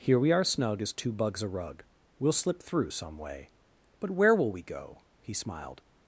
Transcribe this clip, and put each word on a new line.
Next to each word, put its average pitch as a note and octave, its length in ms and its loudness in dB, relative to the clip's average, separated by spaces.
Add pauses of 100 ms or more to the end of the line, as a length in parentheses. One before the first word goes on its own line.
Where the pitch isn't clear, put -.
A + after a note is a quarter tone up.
Here C3 140 6
we C#3+ 140 4
are F3+ 120 4
snug G#2+ 380 0
as G#2 120 -4
two - 180 -4
bugs G#2+ 320 -2
a G#2+ 40 -4
rug. F2 360 -8 (340)
We'll C#3 140 2
slip F3 280 0
through C3+ 300 -2
some D#2 300 -8
way." C#2+ 320 -12 (500)
"But G3 100 -4
where G3+ 240 6
will B2+ 200 4
we F2 100 -8
go?" C#2 400 -12 (180)
He A2+ 120 -10
smiled. D2+ 500 -6 (240)